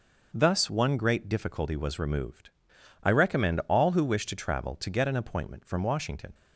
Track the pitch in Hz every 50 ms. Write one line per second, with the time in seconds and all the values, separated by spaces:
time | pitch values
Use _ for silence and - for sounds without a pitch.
0 | _ _ _ _ _ _ - 113 143 170 196 - - - 107 107 120 135 143 127
1 | 110 113 120 - - 98 113 107 - - - - 80 76 78 71 73 71 69 -
2 | 82 73 73 73 64 57 - _ _ - _ _ _ _ _ - - - - _
3 | - 98 107 135 180 190 - 147 107 85 82 82 - - 90 117 143 180 175 180
4 | 151 131 107 104 - - 95 92 - - 76 65 65 64 67 - - 98 90 113
5 | 135 139 135 123 113 - - 87 - - - - _ - 92 90 95 110 139 156
6 | - - 71 78 - 92 - _ _ _ _